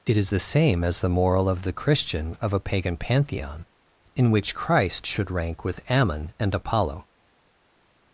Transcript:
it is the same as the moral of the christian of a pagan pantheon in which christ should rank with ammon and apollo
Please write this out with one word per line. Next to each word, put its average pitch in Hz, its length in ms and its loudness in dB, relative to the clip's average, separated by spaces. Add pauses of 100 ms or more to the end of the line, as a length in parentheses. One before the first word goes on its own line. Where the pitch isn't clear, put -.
it 107 100 4
is 101 140 0
the 98 100 2
same 110 460 2
as 87 160 0
the 92 80 0
moral 90 400 4
of 90 140 -2
the 92 100 -4
christian 85 680 -2
of 107 120 -2
a 98 80 0
pagan 92 340 -2
pantheon 82 680 -4 (500)
in 123 160 4
which 104 240 2
christ 135 500 0
should 92 260 -2
rank 85 340 -4
with 92 260 -4
ammon 82 460 0
and 101 160 0
apollo 87 540 -2 (1080)